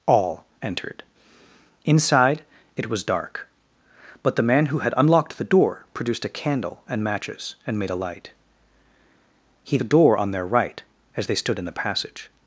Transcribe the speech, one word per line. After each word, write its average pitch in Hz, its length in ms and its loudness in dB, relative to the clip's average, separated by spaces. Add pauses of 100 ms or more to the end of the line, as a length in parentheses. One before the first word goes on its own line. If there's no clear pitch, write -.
All 92 400 2 (160)
entered. - 420 -8 (800)
Inside 147 580 4 (320)
it - 140 -6
was 107 140 -4
dark, - 440 -4 (760)
but - 120 0
the 123 80 2
man 131 240 2
who 135 120 -2
had 117 180 -2
unlocked 156 400 2
the - 60 -6
door 123 500 2
produced 117 320 -4
a 104 40 -6
candle 131 580 -6
and 110 160 -4
matches - 520 -6 (100)
and 113 120 -4
made 98 120 -4
a 92 60 -2
light. 90 360 -8 (1300)
He - 160 -2
a 120 40 -2
door 131 320 6
on 101 140 -2
their 95 160 -4
right 101 360 0 (340)
as 104 100 -4
they 107 80 -2
stood 98 240 -2
in 90 60 -8
the 82 80 -8
passage. - 580 -8 (160)